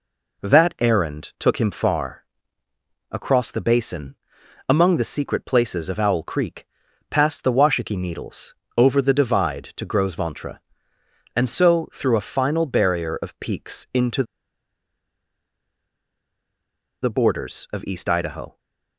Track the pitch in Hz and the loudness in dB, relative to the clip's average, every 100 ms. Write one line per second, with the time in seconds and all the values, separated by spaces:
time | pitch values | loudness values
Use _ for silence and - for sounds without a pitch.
0 | _ _ _ _ 101 139 170 - 120 110 | _ _ _ _ 4 4 4 2 2 2
1 | 80 73 - _ - - 110 - 107 82 | 0 -4 -12 _ 0 2 -2 0 0 0
2 | 67 - _ _ _ _ _ _ _ _ | -4 -10 _ _ _ _ _ _ _ _
3 | _ 110 - 127 123 110 95 120 - 82 | _ -10 0 0 2 -4 2 0 0 -8
4 | 69 - _ _ - - - 151 175 156 | -10 -14 _ _ -20 -12 0 4 4 4
5 | 117 - 139 101 - 123 117 90 82 92 | 0 -2 -2 -4 0 0 2 -2 -4 -2
6 | 104 90 - - 98 - _ _ _ _ | 0 0 -2 -4 -4 -8 _ _ _ _
7 | _ 151 151 - 131 120 147 - 107 95 | _ 0 0 0 0 4 2 2 -4 -4
8 | 90 76 60 - - _ _ - 131 139 | -4 -6 -10 -12 -14 _ _ 4 4 4
9 | 131 135 120 107 85 71 - - 92 104 | 2 2 2 2 0 -4 -12 -10 -2 0
10 | 98 87 85 73 71 - _ _ _ _ | 0 -2 -4 -4 -10 -12 _ _ _ _
11 | _ _ _ - 127 - 180 170 156 - | _ _ _ -2 -2 2 4 4 -2 -4
12 | 135 113 - - 131 160 156 117 95 87 | 0 0 0 -2 0 0 0 2 2 0
13 | 82 80 90 _ - 98 - - - 127 | -2 -4 -8 _ -6 -6 -6 -8 -4 -2
14 | 123 123 120 _ _ _ _ _ _ _ | 0 -2 -4 _ _ _ _ _ _ _
15 | _ _ _ _ _ _ _ _ _ _ | _ _ _ _ _ _ _ _ _ _
16 | _ _ _ _ _ _ _ _ _ _ | _ _ _ _ _ _ _ _ _ _
17 | 120 110 117 82 65 - - 98 - 92 | -2 2 2 2 -6 -10 -8 -8 -6 -6
18 | - 87 78 80 62 _ _ _ _ | 0 0 -2 -8 -12 _ _ _ _